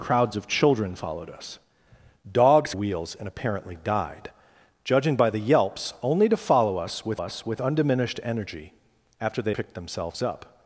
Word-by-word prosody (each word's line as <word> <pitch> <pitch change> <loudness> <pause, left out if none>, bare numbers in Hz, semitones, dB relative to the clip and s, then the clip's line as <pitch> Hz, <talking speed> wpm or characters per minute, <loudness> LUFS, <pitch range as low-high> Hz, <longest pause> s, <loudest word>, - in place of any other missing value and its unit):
Crowds 120 -3 +2
of 105 - -6
children 110 - +3
followed 90 - -8
us; - - -13 0.7
dogs 140 +6 +6
wheels 95 -4 -5
and - - -10
apparently 90 -2 -6
died, 105 -6 -3 0.5
judging 135 +2 +3
by 120 -2 +5
the 110 0 -3
yelps 105 -6 +2
only 170 - +4
to 225 - +4
follow 105 - +3
us - - -6
with 110 -1 -4
us - - -7
with 115 +2 -5
undiminished 130 -3 +1
energy 105 -10 -7 0.5
after 110 +3 -3
they 110 - -1
picked - - -8
themselves 85 -2 -7
up. - - -5
115 Hz, 160 wpm, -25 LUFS, 100-130 Hz, 0.7 s, dogs